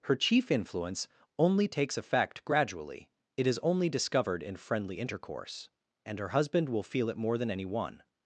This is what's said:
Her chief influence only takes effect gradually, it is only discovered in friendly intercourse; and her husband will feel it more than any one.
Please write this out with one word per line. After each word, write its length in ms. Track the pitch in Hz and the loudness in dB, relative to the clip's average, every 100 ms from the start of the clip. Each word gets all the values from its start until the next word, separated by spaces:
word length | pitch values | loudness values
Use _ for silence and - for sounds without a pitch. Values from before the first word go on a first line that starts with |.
Her 120 | - | 0
chief 340 | 135 - 240 247 | 2 4 4 4
influence 560 | 135 92 92 87 98 - _ _ - | 0 0 -4 -4 -6 -10 _ _ 2
only 300 | 170 190 208 | 4 4 2
takes 300 | 151 139 - | 0 -2 -2
effect 460 | - 131 104 - | 0 2 2 -4
gradually, 640 | - 151 139 85 76 65 - _ _ - | 0 2 2 -4 -10 -12 -16 _ _ 0
it 100 | 131 | 0
is 120 | 117 | 2
only 260 | 170 185 175 | 0 2 0
discovered 540 | 131 - 135 107 90 | 0 2 0 2 -2
in 120 | 78 | -4
friendly 420 | 95 - 110 95 92 | -10 -2 -2 -2 -6
intercourse; 720 | 120 101 - 65 - - - _ _ _ | -6 -6 -8 -10 -10 -14 -14 _ _ _
and 140 | 104 104 | -10 -6
her 100 | 98 | 0
husband 400 | 123 151 180 151 | 0 2 0 2
will 140 | 113 | -2
feel 260 | - 131 113 | -2 -2 -2
it 80 | 107 | 0
more 200 | 113 117 | 0 0
than 140 | 120 | 0
any 140 | 95 | -2
one. 380 | 92 110 82 52 _ _ | -4 -4 -6 -10 _ _